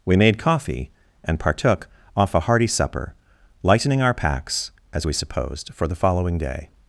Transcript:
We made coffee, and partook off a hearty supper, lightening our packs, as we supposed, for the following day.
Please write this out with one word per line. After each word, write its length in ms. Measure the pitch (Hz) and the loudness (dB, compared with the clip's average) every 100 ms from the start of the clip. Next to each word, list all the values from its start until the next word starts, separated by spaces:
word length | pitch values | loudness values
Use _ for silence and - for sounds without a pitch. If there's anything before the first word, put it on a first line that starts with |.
We 100 | - | 2
made 220 | 92 110 110 | 6 6 4
coffee, 540 | 165 165 - 64 - _ _ _ | 0 0 -2 -8 -8 _ _ _
and 160 | - 82 | -4 0
partook 480 | 78 76 131 98 - _ _ | 0 2 0 0 -4 _ _
off 180 | - 98 | 0 2
a 80 | 87 | 2
hearty 260 | - 117 117 | 2 2 2
supper, 480 | - 71 - - - _ _ _ _ | 0 -2 -4 -10 -14 _ _ _ _
lightening 380 | 92 110 143 135 | 2 2 4 2
our 120 | 127 | 0
packs, 580 | 120 78 67 - - - _ _ | 0 -2 -2 -4 -8 -8 _ _
as 140 | - 78 | -4 -2
we 80 | |
supposed, 580 | 73 - - 64 67 - | -4 -6 -6 -6 -10 -14
for 140 | - 82 | -8 -6
the 80 | 87 | 0
following 420 | 95 90 90 85 | 0 0 -2 -2
day. 320 | 69 71 78 _ | -4 -8 -12 _